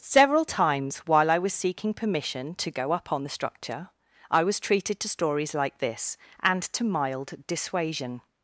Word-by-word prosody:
Several 280 +4 +7
times 140 - +1
while 155 -1 +6
I 165 - +6
was 190 +2 -1
seeking 200 +3 -2
permission 155 - -3
to 180 -3 -3
go 135 +1 -3
up 175 0 -2
on 145 -2 -1
the 140 0 -6
structure - - -7 0.4
I 165 0 +5
was 205 +2 0
treated 200 0 0
to 215 - -1
stories 150 -5 -1
like 140 -2 -2
this 115 0 -3 0.2
and 185 0 +4
to 240 - -2
mild 140 - -3
dissuasion. 160 -8 -3
165 Hz, 170 wpm, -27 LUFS, 140-195 Hz, 0.4 s, Several